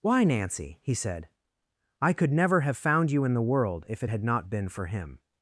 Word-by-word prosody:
Why, 240 +4 +4
Nancy," 95 - -1
he 130 - -2
said, 85 -7 -5 0.7
"I 175 +5 +4
could 165 -5 +1
never 180 +4 +4
have 140 -2 -1
found 155 0 +2
you 140 -1 +2
in 125 - +1
the 120 - +1
world 115 -8 0
if 110 +2 -8
it 120 - -2
had 110 -1 -3
not 115 -5 -1
been 100 -3 -4
for 95 +1 -7
him. 85 - -8
120 Hz, 220 wpm, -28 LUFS, 100-150 Hz, 0.7 s, Why